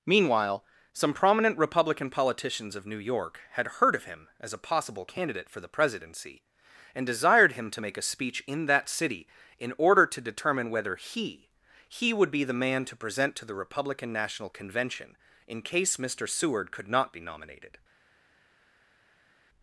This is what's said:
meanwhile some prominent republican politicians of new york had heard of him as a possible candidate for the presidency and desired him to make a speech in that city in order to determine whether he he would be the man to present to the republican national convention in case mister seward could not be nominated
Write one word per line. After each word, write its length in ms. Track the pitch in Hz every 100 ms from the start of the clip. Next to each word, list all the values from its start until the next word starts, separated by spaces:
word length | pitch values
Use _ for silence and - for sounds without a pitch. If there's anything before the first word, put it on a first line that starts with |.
meanwhile 580 | - 202 170 113 104 98 _ _ _
some 200 | - 151
prominent 440 | 143 190 214 220 175
republican 520 | 151 170 156 151 135
politicians 680 | 143 131 120 127 - 107
of 120 | 98 98
new 120 | 107
york 420 | 101 120 85 - -
had 160 | - 117
heard 260 | - 254
of 120 | 143 -
him 220 | 80 78 _
as 140 | 110
a 40 | 104
possible 480 | - 160 - 98
candidate 460 | 90 - 175 98 -
for 100 | 107
the 80 | 87
presidency 760 | - 151 101 82 78 76 69 _ _ _ - -
and 120 | 131 123
desired 480 | 113 160 226 185
him 160 | - 110
to 120 | 107
make 180 | 104 98
a 60 |
speech 400 | - - 131 - -
in 200 | 147 151
that 220 | 139 -
city 380 | - 160 95 - - - _
in 140 | 120 127
order 280 | 165 196
to 160 | 165 -
determine 500 | 120 107 156 135 120
whether 240 | 113 104
he 540 | 92 - 233 185 87 _ _ _ - _
he 240 | - 240
would 180 | 220 180
be 120 | 147
the 100 | 135
man 300 | 123 131 131
to 100 | 127
present 400 | - 110 110 139
to 100 | -
the 100 | 110
republican 560 | 98 92 - 139 135 120
national 380 | 110 107 - 101
convention 680 | - 98 107 127 - - _ _ _ -
in 160 | 113
case 340 | 107 175 185 -
mister 300 | 127 - 110
seward 440 | - 113 107 90
could 160 | - 98
not 260 | 123 -
be 80 | 85
nominated 580 | 82 78 78 69 - - _ _ _ _ _ _ _ _ _ _ _ _ _ _ _ _ _ _